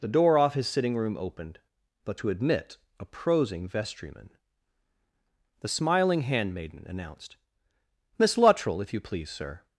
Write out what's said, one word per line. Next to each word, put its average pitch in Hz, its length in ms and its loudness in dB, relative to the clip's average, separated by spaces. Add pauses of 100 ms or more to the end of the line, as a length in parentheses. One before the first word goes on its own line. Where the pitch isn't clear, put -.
The 117 60 -6
door 156 300 6
off 143 180 4
his 135 120 0
sitting 123 280 0
room 110 200 -2
opened, 82 440 -8 (460)
but 107 120 -6
to 110 120 -2
admit 104 480 -2 (220)
a - 60 -10
prosing 110 600 -2
vestryman. - 640 -8 (1300)
The 110 80 -8
smiling 175 540 2
handmaiden 92 680 -4
announced" 90 480 -10 (800)
Miss 220 200 4
Luttrell, 151 440 6
if 104 120 -6
you 107 80 -4
please, 82 280 -6
sir." 73 320 -10 (160)